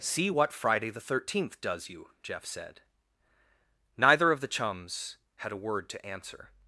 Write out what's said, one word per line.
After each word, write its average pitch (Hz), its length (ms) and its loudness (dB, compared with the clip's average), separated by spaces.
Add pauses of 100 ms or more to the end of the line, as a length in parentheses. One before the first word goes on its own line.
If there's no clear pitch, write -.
"See 185 280 0
what 147 240 2
Friday, 110 360 2
the 110 120 -10
thirteenth, 135 580 -2
does 90 300 -4
you?" 85 220 -16 (120)
Jeff 90 220 -10
said. 82 360 -12 (1160)
Neither 151 340 8
of 147 80 2
the 135 80 -6
chums 92 680 -6 (180)
had 107 160 -8
a 104 60 -6
word 101 320 -4
to - 160 -12
answer. - 460 -12 (160)